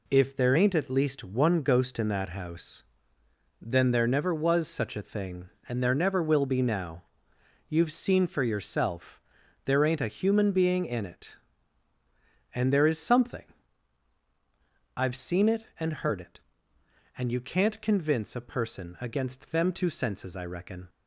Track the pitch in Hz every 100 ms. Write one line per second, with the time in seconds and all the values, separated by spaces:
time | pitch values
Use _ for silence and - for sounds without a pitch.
0 | _ 135 131 - 127 135 202 170 131 131
1 | 139 - 95 107 156 175 135 127 127 -
2 | 107 101 95 92 87 85 - - _ _
3 | _ _ _ _ _ _ 117 127 127 120
4 | 117 135 175 160 165 170 156 - 117 110
5 | - 107 95 90 90 _ - 123 127 135
6 | 185 185 156 151 135 127 123 104 87 85
7 | _ _ _ _ _ _ _ 156 165 -
8 | - 185 180 - 123 104 - 156 113 87
9 | - - _ _ _ _ - 139 151 160
10 | 113 - 190 208 208 185 180 180 180 120
11 | 98 - - - _ _ _ _ _ _
12 | _ _ _ _ _ 123 131 139 156 160
13 | - 247 247 - - - _ _ _ _
14 | _ _ _ _ _ _ _ _ _ -
15 | 131 127 - 180 214 226 - - 165 151
16 | 151 92 87 - _ _ _ _ _ _
17 | _ - 123 123 123 185 208 - - 202
18 | 151 127 104 123 - 131 113 - 87 90
19 | 120 139 131 - - 165 175 175 175 -
20 | 120 98 92 90 90 87 - 92 90 _